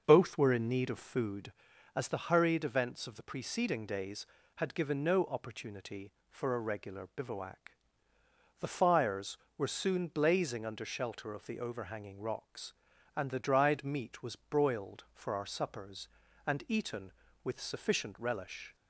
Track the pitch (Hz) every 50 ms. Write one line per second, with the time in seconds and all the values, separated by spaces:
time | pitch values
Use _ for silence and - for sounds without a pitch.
0 | _ - 151 175 180 - - - 143 131 123 117 113 117 127 127 127 127 113 -
1 | - - - 131 117 104 101 101 90 - _ _ _ _ _ - - - _ 135
2 | 131 - - 139 - - 175 170 170 165 165 160 151 135 110 131 123 120 - -
3 | - 123 107 - - - - 135 117 - - 226 240 220 151 113 110 98 104 98
4 | 95 98 101 - - _ _ _ _ _ _ - 160 135 - - 156 135 147 139
5 | 147 165 185 190 - - 131 120 - 123 - - - 117 101 98 - - 104 101
6 | 98 104 _ _ _ _ - - - 135 123 120 113 110 104 98 - 104 95 98
7 | 92 - _ - 131 120 110 98 95 92 92 _ _ - _ _ _ _ _ _
8 | _ _ _ _ _ _ _ _ _ _ _ _ - 147 - - 190 175 175 160
9 | 131 107 98 98 101 - - _ _ _ _ - 143 123 - - - 190 185 180
10 | 180 156 _ 151 147 160 180 190 175 135 120 113 110 110 110 - 113 - - -
11 | 131 117 107 - - 110 104 101 - - 120 - 123 120 117 120 101 90 110 107
12 | 101 101 98 98 104 110 107 - _ _ _ - - - _ _ _ _ _ _
13 | _ _ _ 151 143 131 127 127 - 139 135 131 143 147 151 143 139 139 143 143
14 | 113 - - - - 120 - _ _ _ 151 147 147 139 120 107 98 101 101 -
15 | - _ _ - - - 107 101 101 - - - 147 - - 113 98 101 98 -
16 | - _ _ _ _ _ _ - _ 151 143 135 - - 220 220 - - - 101
17 | 95 92 - _ _ _ _ _ _ 131 127 - - - - - - - - -
18 | - 110 95 - 113 120 120 98 92 - - - - - _ _ _